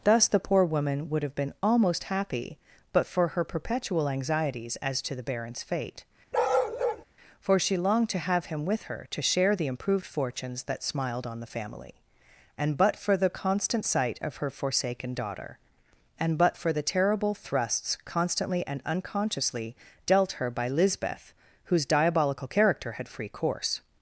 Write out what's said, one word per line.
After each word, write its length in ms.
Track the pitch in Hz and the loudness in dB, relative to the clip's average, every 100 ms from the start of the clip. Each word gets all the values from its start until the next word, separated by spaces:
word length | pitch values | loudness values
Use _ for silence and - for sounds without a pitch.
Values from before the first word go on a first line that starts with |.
Thus, 240 | - 226 - | 6 4 4
the 120 | 196 | 2
poor 260 | - 196 | 4 4
woman 440 | 175 156 143 139 147 | 4 2 0 -2 -2
would 140 | 151 | -2
have 120 | 143 | -2
been 180 | - 139 - | -2 -4 0
almost 440 | 208 240 196 165 | 2 4 4 2
happy 520 | - 190 196 120 - - _ - _ | -2 -2 -2 -4 -6 -14 _ -20 _
but 140 | 180 - | 0 2
for 220 | - 170 | 0 0
her 160 | - | 0
perpetual 640 | 165 160 - 247 - 170 147 | -2 -4 -4 -4 -2 -2 0
anxieties 680 | 135 131 156 156 123 117 - | -2 -2 0 0 -4 -8 -6
as 200 | 135 131 | -4 -4
to 140 | - | -4
the 80 | 127 | -6
Baron's 400 | 123 120 117 123 | -4 -4 -6 -10
fate; 400 | - 170 117 - - _ _ 508 508 508 440 480 480 427 - _ - _ | -6 -4 -4 -10 -20 _ _ 0 2 2 0 -2 -2 -4 -12 _ -20 _
for 200 | - 190 | 0 2
she 180 | - 185 | 2 0
longed 320 | 185 226 226 | 2 2 2
to 160 | 180 | -2
have 220 | 156 180 - | 0 0 0
him 180 | 151 | -4
with 180 | 156 220 | -2 -2
her 240 | - 120 - | -4 -10 -8
to 100 | - | -4
share 340 | - - 190 | 0 2 2
the 120 | 196 147 | 2 0
improved 400 | 127 - 196 - | -2 0 0 0
fortunes 560 | - 127 - 127 123 | -2 -2 -4 -8 -8
that 200 | - - | -6 -4
smiled 440 | - 143 127 120 127 | -2 -2 -2 -2 -4
on 120 | 117 | -8
the 120 | 117 | -8
family; 440 | 123 107 - 64 - _ _ _ - _ - | -8 -8 -10 -14 -18 _ _ _ -20 _ -2
and 200 | 147 139 | -2 4
but 180 | 202 | 4
for 220 | - - 190 | 4 2 4
the 120 | 185 | 2
constant 560 | - 190 196 - 226 | 2 0 0 0 -2
sight 360 | - 151 123 - | 0 0 0 -2
of 160 | 147 - | -6 -4
her 140 | 143 | -6
forsaken 640 | - 139 - 123 123 127 | -2 -2 0 -2 -4 -6
daughter; 420 | 127 107 92 - - _ _ _ _ _ _ | -4 -4 -6 -10 -14 _ _ _ _ _ _
and 180 | 165 156 | 0 4
but 180 | 175 | 2
for 160 | - 165 | 2 -2
the 120 | 151 | 0
terrible 500 | 143 185 196 214 208 | 0 2 2 2 0
thrusts 640 | 208 - 139 117 - - - | -4 -2 -2 0 -4 -4 -8
constantly 600 | - 170 175 - - 180 - | -4 -2 0 -2 -2 -2 -2
and 160 | 139 | -6
unconsciously 920 | - 170 - 202 214 - - 120 113 - - - | -4 -4 -2 -2 -2 -2 -4 -4 -8 -10 -20 -12
dealt 280 | - 190 190 | 2 4 4
her 180 | - 123 | 0 -2
by 180 | 120 123 | 0 0
Lisbeth, 640 | 139 196 - 95 - - _ _ _ | 4 2 2 -4 -6 -14 _ _ _
whose 220 | - 175 139 | 0 0 4
diabolical 600 | 147 165 165 147 139 135 | 4 4 4 0 0 -2
character 440 | 202 214 - 120 | 4 4 2 -6
had 160 | - - | -8 -10
free 200 | - 107 | -8 -10
course. 520 | - 156 - - - _ _ | -2 -2 -2 -4 -6 _ _